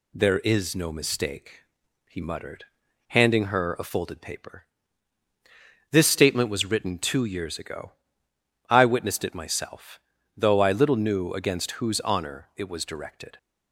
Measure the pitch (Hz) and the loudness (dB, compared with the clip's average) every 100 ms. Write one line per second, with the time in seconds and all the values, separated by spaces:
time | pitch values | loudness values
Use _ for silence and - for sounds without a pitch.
0 | _ 113 101 95 110 107 87 95 85 78 | _ 0 2 2 2 0 -2 -6 -6 -6
1 | 76 - 80 71 - - _ _ _ _ | -8 -4 -6 -8 -18 -20 _ _ _ _
2 | _ 95 82 80 69 - - _ _ _ | _ -10 -8 -8 -10 -16 -20 _ _ _
3 | _ 120 117 113 101 98 87 - 95 98 | _ 4 6 4 0 -2 -2 -4 -4 -4
4 | 80 80 - - - - _ _ _ _ | -4 -10 -14 -14 -14 -20 _ _ _ _
5 | _ _ _ _ _ - - _ _ 151 | _ _ _ _ _ -20 -20 _ _ 4
6 | 156 - 139 123 120 101 95 110 95 90 | 4 6 6 6 -2 -2 -2 -2 -2 -6
7 | - 139 117 90 80 - - - - _ | -2 -2 -2 -4 -6 -8 -12 -12 -12 _
8 | _ _ _ _ _ _ _ 123 123 120 | _ _ _ _ _ _ _ 6 6 4
9 | 101 - - 85 80 - - - - - | -2 -4 -6 -8 -8 -6 -8 -14 -20 -20
10 | _ _ _ - 107 101 98 101 147 120 | _ _ _ 0 4 6 4 4 2 2
11 | 107 98 87 95 98 90 - - 117 104 | 0 0 -2 -4 -4 -4 -8 -4 -4 -2
12 | - 98 76 69 - - 95 85 - 78 | 0 -2 -2 -12 -18 -12 -10 -8 -10 -10
13 | 73 _ - - _ _ _ | -12 _ -20 -20 _ _ _